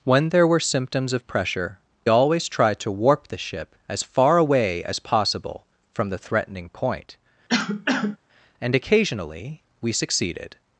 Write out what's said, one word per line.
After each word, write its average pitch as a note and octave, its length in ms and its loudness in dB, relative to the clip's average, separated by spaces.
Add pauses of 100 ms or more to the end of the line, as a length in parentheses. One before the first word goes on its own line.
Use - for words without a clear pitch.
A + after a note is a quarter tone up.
When C#3 260 4
there F3 180 6
were E3 120 4
symptoms C3 540 -2
of B2 140 -4
pressure F#2+ 500 -4 (300)
always C#3+ 400 4
tried A2 320 2
to A2+ 100 -4
warp A2+ 380 2
the F#2 100 -10
ship - 380 -10 (120)
as G2+ 140 -6
far C#3 340 4
away B2 460 2
as - 160 -6
possible - 680 -2 (260)
from G2+ 180 -4
the F2+ 80 -4
threatening F#2+ 520 -4
point, - 460 -6 (1400)
and B2 140 -2
occasionally A#2+ 880 -2 (180)
we A#2 100 -2
succeeded. - 680 -4 (240)